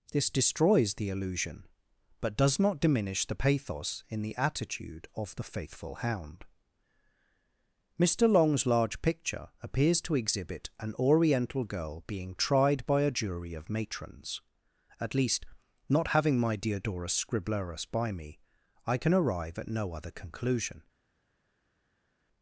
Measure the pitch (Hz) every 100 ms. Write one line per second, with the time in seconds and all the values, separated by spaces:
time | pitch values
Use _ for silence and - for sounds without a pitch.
0 | - 147 - 135 - - 165 202 107 -
1 | 101 98 95 90 - - - _ _ _
2 | _ _ 117 107 139 135 202 156 160 127
3 | 98 95 - 104 139 143 - 73 73 -
4 | _ 110 107 117 143 - 107 - 82 80
5 | - - 104 - - - 78 - 78 65
6 | 117 107 76 - - _ _ _ _ _
7 | _ _ _ _ _ _ _ _ _ -
8 | 175 - 233 196 156 143 127 117 110 -
9 | 165 165 - - 73 _ - 123 151 170
10 | - 147 113 101 82 90 - - 110 107
11 | 131 160 165 131 120 135 113 95 78 80
12 | - 101 92 90 - 135 139 143 - 143
13 | 147 127 104 87 87 80 80 107 110 -
14 | - - - - _ _ _ _ _ _
15 | 117 135 123 - - - _ _ _ 143
16 | 156 156 151 127 117 104 110 98 110 90
17 | 85 - - 113 90 107 90 82 - 113
18 | 117 92 76 - _ _ _ _ - 123
19 | - 185 147 90 82 - - 110 101 80
20 | 85 - 82 - 120 123 - - _ _
21 | _ _ _ _ _ _ _ _ _ _
22 | _ _ _ _